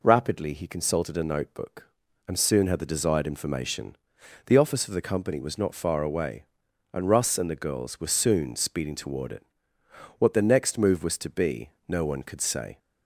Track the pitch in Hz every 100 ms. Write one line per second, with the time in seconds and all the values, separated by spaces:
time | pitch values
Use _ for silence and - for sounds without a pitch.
0 | 120 117 123 92 76 73 87 90 - 85
1 | 85 80 80 73 71 - - - _ _
2 | _ _ - 92 - 107 95 85 73 78
3 | 82 78 76 71 76 67 62 - 50 -
4 | _ _ - - - 127 147 131 - 92
5 | - 92 82 76 69 76 101 - 87 76
6 | 76 80 76 52 _ _ _ _ _ 92
7 | 92 113 120 - 85 78 78 65 62 -
8 | 82 - 123 98 67 57 - 85 76 73
9 | 71 67 64 55 _ _ _ _ _ -
10 | - _ 117 110 107 131 - - 101 90
11 | 82 - 76 - 85 60 57 _ - 87
12 | 78 69 - - - - 50 - _ _